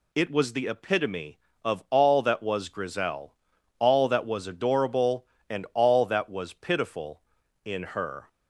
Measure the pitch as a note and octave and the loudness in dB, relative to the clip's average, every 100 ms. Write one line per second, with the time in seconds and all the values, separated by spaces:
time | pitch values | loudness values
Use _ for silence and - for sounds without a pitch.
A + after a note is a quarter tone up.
0 | _ D3 F3 D3 C3 B2 B2 A2 - F#3+ | _ -2 0 2 0 -2 -6 -8 -2 0
1 | C3+ F2+ D2+ - _ _ A2+ G2+ _ C3 | 0 -4 -10 -18 _ _ -4 -4 _ 4
2 | C#3+ C#3+ A#2+ A2+ G#2+ G#2 F2+ G#2 F#2 G2 | 6 6 2 0 0 -2 -4 -8 -8 -4
3 | F#2 C#2+ D2 _ _ _ _ _ A#2+ C3+ | -4 -6 -14 _ _ _ _ _ 4 4
4 | C3 A#2+ A2+ G#2+ F#2+ F2 A#2+ C3+ C3+ B2+ | 2 0 -2 -6 -6 -4 0 2 0 0
5 | B2 B2+ _ _ _ G#2 - A#2 A#2+ B2 | 0 -2 _ _ _ -8 -6 2 4 4
6 | A2 G#2+ G#2+ G2 F2 - - E3+ A#2 F2+ | 2 -2 -2 -8 -8 -12 -4 -4 -2 -8
7 | D2+ D2+ _ _ _ _ G#2+ F#2+ E2+ G#2 | -12 -14 _ _ _ _ -10 -8 -6 -6
8 | E2+ C#2 - _ | -6 -8 -18 _